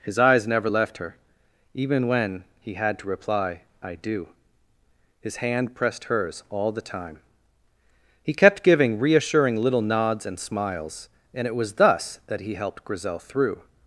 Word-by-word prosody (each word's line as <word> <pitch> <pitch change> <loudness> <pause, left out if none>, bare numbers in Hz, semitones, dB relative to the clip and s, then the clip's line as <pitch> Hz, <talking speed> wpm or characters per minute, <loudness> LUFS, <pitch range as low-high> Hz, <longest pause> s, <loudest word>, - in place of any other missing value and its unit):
His 105 - -8
eyes 125 -2 +6
never 115 -1 +1
left 110 0 0
her, - - -10 0.6
even 135 -1 0
when 105 -7 -1 0.2
he 110 - -11
had 105 -1 -2
to 100 - -13
reply 95 -2 -3 0.2
"I 90 -2 -10
do." 85 -1 -7 0.9
His - - -9
hand 120 0 -2
pressed 120 -3 -3
hers - - -3
all 105 +2 -2
the 115 +1 -7
time. 85 -5 -11 1.0
He 155 - -3
kept 200 +3 +7
giving 145 -11 +5
reassuring 145 -3 +4
little 125 +2 +1
nods 110 -1 0
and 90 -2 -8
smiles, 90 -6 -6 0.2
and 125 -1 -4
it 115 - -6
was 110 -3 -3
thus - - +4
that - - -6
he - - -7
helped - - -8
Grizel - - -7
through. - - -2
110 Hz, 160 wpm, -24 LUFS, 100-125 Hz, 1.0 s, kept